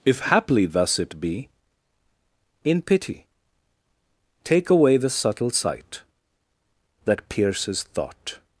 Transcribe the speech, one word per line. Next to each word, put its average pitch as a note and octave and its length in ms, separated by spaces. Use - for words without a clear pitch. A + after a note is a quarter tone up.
If C3+ 180
haply C#3 440
thus F2 340
it E2+ 220
be F2 280
In E3+ 180
pity - 440
take F3 260
away D3 280
the C3 120
subtle A#2 420
sight - 500
That - 240
pierces G2 540
thought. - 580